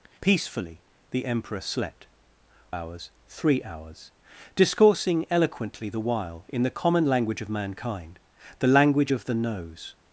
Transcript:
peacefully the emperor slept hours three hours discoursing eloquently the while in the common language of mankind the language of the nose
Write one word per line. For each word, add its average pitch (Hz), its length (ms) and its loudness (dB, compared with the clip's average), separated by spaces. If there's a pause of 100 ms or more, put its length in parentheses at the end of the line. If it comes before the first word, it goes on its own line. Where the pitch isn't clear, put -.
(180)
peacefully 101 640 -2 (280)
the 127 140 -4
emperor 113 360 -4
slept - 460 -8 (640)
hours 85 400 -10 (160)
three - 380 0
hours 80 480 -16 (420)
discoursing 185 760 4
eloquently 151 600 -2
the 110 100 -6
while 107 500 -4
in 123 140 -2
the 127 80 0
common 170 340 2
language 123 360 0
of 104 80 -8
mankind 98 720 -6 (400)
the 127 100 4
language 139 440 6
of 127 140 -2
the 123 100 -2
nose 101 600 -6 (180)